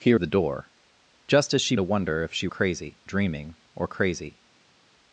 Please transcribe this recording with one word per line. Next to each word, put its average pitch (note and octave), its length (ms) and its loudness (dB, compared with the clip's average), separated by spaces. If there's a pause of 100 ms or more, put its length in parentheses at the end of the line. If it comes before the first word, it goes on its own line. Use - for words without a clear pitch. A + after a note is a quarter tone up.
Here A#2 180 6
the E2+ 80 0
door; D2+ 420 0 (580)
just C#3+ 280 4
as C3+ 80 2
she C3 140 0
to G2 60 0
wonder F2 400 0
if D#2+ 120 -6
she - 120 -6
crazy E2+ 580 -4
dreaming E2 520 -4 (200)
or F2 100 -4
crazy. E2 540 -4 (720)